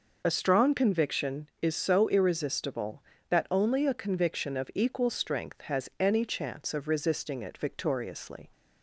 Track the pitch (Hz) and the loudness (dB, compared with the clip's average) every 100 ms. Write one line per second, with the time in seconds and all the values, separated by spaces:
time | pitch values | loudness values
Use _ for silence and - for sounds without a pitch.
0 | _ _ 170 - - 185 269 285 240 170 | _ _ -4 0 4 4 4 4 2 2
1 | 147 - 139 139 151 _ 165 - - 185 | 0 0 -4 -6 -10 _ -2 -2 2 4
2 | 220 196 185 165 143 - 139 123 107 123 | 4 4 2 0 -4 -4 -4 -4 -6 -6
3 | _ _ _ 180 - 190 214 262 294 - | _ _ _ 0 2 2 2 2 0 0
4 | 208 180 170 - 147 135 131 - 240 - | -2 0 0 0 -4 -4 -4 0 0 0
5 | 247 - - 135 82 - - 139 - _ | -2 -2 -2 -2 -4 -12 -4 -4 -4 _
6 | 190 220 233 - 135 151 - 151 147 156 | 2 2 0 -4 -6 -6 -6 -4 0 0
7 | 165 151 - 131 98 - 143 - 165 131 | 2 0 -4 -6 -6 -4 -6 -2 -2 -2
8 | 107 - - - - _ _ _ | -4 -8 -12 -14 -14 _ _ _